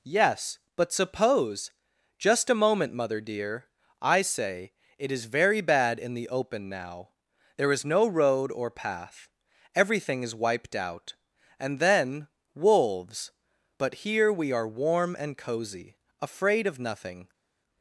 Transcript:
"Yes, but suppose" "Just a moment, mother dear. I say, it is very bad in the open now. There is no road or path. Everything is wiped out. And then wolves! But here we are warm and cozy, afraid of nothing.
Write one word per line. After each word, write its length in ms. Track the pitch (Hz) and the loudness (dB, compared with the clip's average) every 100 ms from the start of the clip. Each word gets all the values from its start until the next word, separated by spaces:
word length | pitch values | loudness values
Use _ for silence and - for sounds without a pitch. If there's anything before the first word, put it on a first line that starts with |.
"Yes, 540 | 127 190 185 104 - - _ | -2 2 4 2 -8 -12 _
but 160 | - 170 | -2 0
suppose" 760 | - 185 - 220 269 120 101 - _ _ _ _ _ | 0 -2 2 4 4 0 -4 -12 _ _ _ _ _
"Just 320 | 190 - - | 2 2 2
a 60 | |
moment, 360 | 226 214 208 147 | 4 4 2 0
mother 300 | 120 117 110 | -2 -4 -4
dear. 460 | 110 104 104 113 _ _ _ _ | -6 -6 -6 -8 _ _ _ _
I 220 | 135 180 | 2 2
say, 500 | 190 - 101 90 95 _ _ _ | 2 -2 -4 -6 -12 _ _ _
it 140 | 139 | -4
is 140 | 131 | -4
very 360 | 113 139 190 214 | -2 2 2 2
bad 380 | 165 143 120 117 | 2 4 2 0
in 160 | 123 | -6
the 120 | 120 120 | -8 -4
open 380 | 131 131 110 98 | -4 -4 -8 -8
now. 460 | 95 90 87 92 _ _ _ _ - | -10 -10 -12 -16 _ _ _ _ -2
There 120 | 139 | 0
is 140 | 139 | 0
no 240 | 147 175 226 | 2 2 4
road 420 | 165 143 135 135 | 4 4 4 -2
or 220 | - 120 | -4 -6
path. 560 | - 107 90 87 - - _ _ _ _ | -6 -8 -8 -12 -18 -20 _ _ _ _
Everything 480 | - 196 214 - 131 | 0 2 0 -2 -4
is 100 | 123 | -6
wiped 400 | 110 117 120 - | -2 0 0 -4
out. 420 | 110 90 85 - - _ _ _ _ | -6 -6 -8 -16 -20 _ _ _ _
And 200 | 135 139 | -8 0
then 500 | 170 202 131 143 147 _ _ | 4 4 2 -6 -12 _ _
wolves! 800 | 139 185 208 120 92 90 - - _ _ _ _ _ | 2 4 6 4 -2 -8 -14 -14 _ _ _ _ _
But 280 | 135 - 208 | -4 -4 -2
here 240 | 220 214 | 2 2
we 220 | 190 147 | 2 0
are 160 | 123 113 | 0 -2
warm 480 | 110 151 170 175 180 | -2 0 2 0 -4
and 180 | 147 131 | -8 -8
cozy, 600 | - 117 107 95 - _ _ _ | -6 -6 -6 -10 -16 _ _ _
afraid 440 | 143 - 190 220 | -12 -2 0 2
of 140 | 196 131 | 0 -4
nothing. 480 | 120 104 92 90 92 _ _ _ _ _ | -6 -6 -10 -14 -20 _ _ _ _ _